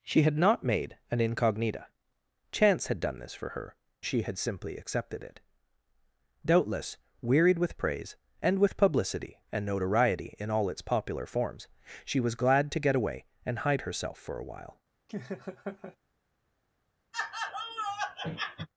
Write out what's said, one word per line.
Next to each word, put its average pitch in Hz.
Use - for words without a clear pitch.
She -
had 147
not 180
made 95
an 120
incognita; 113
chance 196
had 101
done 69
this -
for -
her, 50
she 117
had 101
simply 90
accepted -
it. -
Doubtless, 143
wearied 160
with 170
praise 76
and 190
with 196
publicity 139
and 104
notoriety 98
in 107
all 107
its -
popular 90
forms, -
she -
was 117
glad 135
to -
get 139
away 80
and 113
hide 143
herself -
for 71
a 60
while. 53